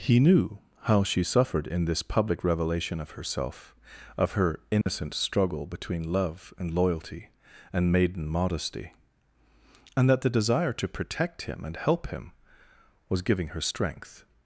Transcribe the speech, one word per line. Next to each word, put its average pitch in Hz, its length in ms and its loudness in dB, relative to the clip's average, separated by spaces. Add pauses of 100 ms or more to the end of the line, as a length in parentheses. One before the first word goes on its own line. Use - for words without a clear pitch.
He 120 180 6
knew 131 380 6 (320)
how 104 140 6
she 92 200 0
suffered 87 440 0
in 87 180 0
this 80 160 0
public 104 420 -2
revelation 85 560 -2
of 78 120 -10
herself - 640 -8 (420)
of 95 140 2
her 90 300 0 (100)
innocent 104 420 -2
struggle 87 540 -2
between 82 440 -6
love 87 460 -4
and 87 160 -6
loyalty, 85 560 -2 (420)
and 90 200 2
maiden 90 360 2
modesty, 82 680 -4 (1000)
and 127 140 6
that 131 120 4
the 131 80 0
desire 117 440 2
to - 140 -4
protect - 560 -6
him - 200 -8
and 80 140 -8
help - 300 -2
him - 240 -10 (760)
was 92 120 2
giving 90 280 0
her 82 120 -8
strength. - 640 -6 (200)